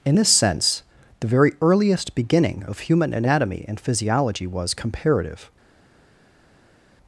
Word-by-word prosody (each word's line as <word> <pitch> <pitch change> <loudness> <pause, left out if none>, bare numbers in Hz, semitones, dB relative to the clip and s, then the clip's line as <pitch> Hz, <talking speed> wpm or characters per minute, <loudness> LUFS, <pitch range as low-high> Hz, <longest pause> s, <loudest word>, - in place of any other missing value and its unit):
In 140 +6 +2
this 215 0 +4
sense - - +4 0.4
the - - -5
very 135 +5 +4
earliest 190 +2 +2
beginning 125 - 0
of 100 - -10
human 165 -2 0
anatomy 115 -5 -1
and 105 0 -10
physiology 110 -4 -2
was 90 0 -4
"comparative." 115 +9 -4
125 Hz, 120 wpm, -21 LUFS, 105-160 Hz, 0.4 s, this